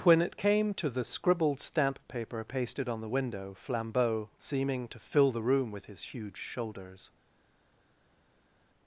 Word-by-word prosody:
When 170 Hz, -2 st, +9 dB
it 170 Hz, -, 0 dB
came 210 Hz, +1 st, +3 dB
to 170 Hz, -6 st, -1 dB
the 125 Hz, 0 st, -1 dB
scribbled 160 Hz, 0 st, +2 dB
stamp 135 Hz, -3 st, +1 dB
paper 115 Hz, -2 st, -5 dB
pasted 125 Hz, +2 st, -3 dB
on 115 Hz, -2 st, -3 dB
the 110 Hz, -, -6 dB
window, 110 Hz, -7 st, -2 dB
Flambeau 115 Hz, -1 st, 0 dB
seeming 135 Hz, -3 st, -1 dB
to 115 Hz, -, -12 dB
fill 140 Hz, +4 st, +4 dB
the 115 Hz, -2 st, -3 dB
room 130 Hz, 0 st, +3 dB
with 100 Hz, -2 st, -9 dB
his 100 Hz, -5 st, -12 dB
huge 105 Hz, -6 st, -8 dB
shoulders. 95 Hz, -5 st, -7 dB
125 Hz, 150 wpm, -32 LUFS, 110-140 Hz, -, When